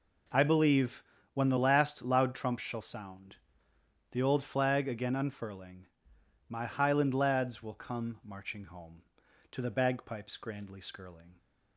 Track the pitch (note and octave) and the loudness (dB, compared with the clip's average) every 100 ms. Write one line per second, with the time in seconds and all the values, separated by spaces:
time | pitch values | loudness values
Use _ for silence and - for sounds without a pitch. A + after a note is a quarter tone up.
0 | _ _ _ C3 C#3+ D#3+ D#3 C#3 B2 - | _ _ _ 2 4 6 6 4 2 -4
1 | _ _ _ - C3+ B2+ C3 C#3 D3 - | _ _ _ 0 2 4 6 6 4 -2
2 | B2+ B2+ C3 B2 B2+ A#2+ - A#2 - A2+ | 2 2 2 0 -4 -2 -6 -8 -8 -10
3 | G2+ F#2+ F#2+ - _ _ _ _ _ _ | -12 -14 -18 -20 _ _ _ _ _ _
4 | _ B2 C3 C#3+ - C#3 C3+ C#3 C3+ A#2 | _ 0 4 2 2 0 2 2 0 -2
5 | B2 C3 C#3 - A2 G2 F#2 F#2 F#2 _ | 0 0 -2 -4 -10 -10 -12 -16 -20 _
6 | _ - _ _ _ A#2 A#2+ - C#3+ D3 | _ -20 _ _ _ -6 -6 2 4 4
7 | C#3+ C3 C#3 C3 B2+ A2+ A2 G#2 - A#2+ | 2 2 2 2 0 -6 -12 -12 -6 -4
8 | A#2 A2 G#2+ G2 - G#2 F#2+ F2+ E2 E2+ | -4 -8 -12 -10 -8 -10 -12 -14 -16 -20
9 | _ _ _ _ _ - A#2+ G#2+ B2+ B2+ | _ _ _ _ _ -6 -2 2 2 2
10 | - G#2+ G2+ - A#2 G#2 G2+ G2 - - | -6 -10 -10 -10 -8 -8 -8 -10 -12 -12
11 | F#2 E2+ E2+ F2+ _ _ _ | -14 -16 -20 -20 _ _ _